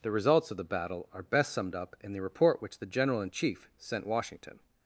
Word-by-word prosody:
The 110 Hz, -, -2 dB
results 150 Hz, +10 st, +5 dB
of 110 Hz, -, -8 dB
the 95 Hz, -, -5 dB
battle 85 Hz, +1 st, -5 dB
are 95 Hz, -, -10 dB
best 140 Hz, +10 st, +3 dB
summed 95 Hz, -1 st, -3 dB
up 90 Hz, 0 st, -8 dB
in 100 Hz, -1 st, -10 dB
the 100 Hz, -, -6 dB
report 160 Hz, -, +4 dB
which 105 Hz, -, -10 dB
the -, -, -8 dB
general 130 Hz, +2 st, +2 dB
in 95 Hz, -, -4 dB
chief 90 Hz, -, -2 dB
sent -, -, -6 dB
Washington. -, -, -4 dB
100 Hz, 235 wpm, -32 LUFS, 95-130 Hz, -, results